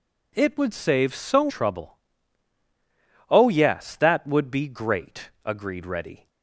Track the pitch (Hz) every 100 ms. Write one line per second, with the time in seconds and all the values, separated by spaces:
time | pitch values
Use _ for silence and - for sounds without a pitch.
0 | _ _ _ - 294 - 269 - - 135
1 | 131 - - 277 294 - 110 90 78 _
2 | _ _ _ _ _ _ _ _ _ _
3 | _ _ _ 175 247 156 147 92 - -
4 | 156 170 143 147 135 139 147 117 110 95
5 | 76 - - _ - 107 101 90 87 87
6 | 82 87 _ _